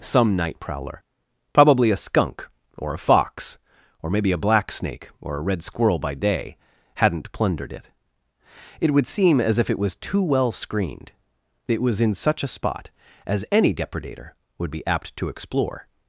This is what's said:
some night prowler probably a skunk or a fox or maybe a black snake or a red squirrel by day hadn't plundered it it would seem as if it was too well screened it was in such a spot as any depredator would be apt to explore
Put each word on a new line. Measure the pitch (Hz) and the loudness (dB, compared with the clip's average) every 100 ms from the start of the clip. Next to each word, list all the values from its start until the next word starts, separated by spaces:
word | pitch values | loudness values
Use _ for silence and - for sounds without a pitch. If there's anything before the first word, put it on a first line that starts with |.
some | - 131 113 | 2 4 4
night | 92 82 - | 2 -2 -6
prowler | - 71 67 - _ _ _ _ _ | -10 -8 -10 -14 _ _ _ _ _
probably | - 147 127 117 | 6 8 6 4
a | |
skunk | 98 - 160 85 - - _ _ - | 0 0 0 0 -6 -18 _ _ -10
or | 76 | -8
a | 73 | -6
fox | - 110 - - - - _ _ _ _ | 2 4 2 -6 -10 -10 _ _ _ _
or | 82 | -2
maybe | 101 101 | 0 2
a | 85 | 0
black | 101 110 - | 2 2 2
snake | - 76 60 - _ | -6 -6 -8 -18 _
or | 76 73 | -8 -4
a | |
red | 85 92 | -2 -2
squirrel | - - 113 85 | -4 0 2 2
by | 73 | -2
day | 71 101 87 - - _ _ _ - | -2 -2 -2 -6 -16 _ _ _ 0
hadn't | 107 82 - | 2 2 -8
plundered | - 104 80 80 | -2 0 0 -6
it | - - _ _ _ _ _ _ - - - | -12 -16 _ _ _ _ _ _ -20 -20 -4
it | 156 | 2
would | 143 131 | 2 2
seem | - 185 139 | 2 4 4
as | 104 107 | 4 2
if | 113 | 0
it | 113 | 0
was | 101 - | -2 -4
too | - 202 | -2 -2
well | 180 135 127 | 2 2 0
screened | - - 107 90 53 - _ _ _ _ _ - | -2 -4 -2 -4 -6 -16 _ _ _ _ _ -4
it | 113 | 0
was | 123 104 | 0 2
in | 113 | 0
such | 101 151 - | 2 -2 -2
a | 139 | -4
spot | - 90 - - _ _ _ - | -4 -4 -6 -12 _ _ _ -4
as | 101 104 | -4 0
any | 214 143 | 2 2
depredator | 82 78 82 64 57 64 _ _ _ | 0 -4 -6 -8 -12 -16 _ _ _
would | 85 | -6
be | 78 - | -4 -2
apt | 85 - - | -2 -4 -6
to | 82 | -6
explore | - - 135 113 - - _ | -6 -6 -4 -4 -8 -18 _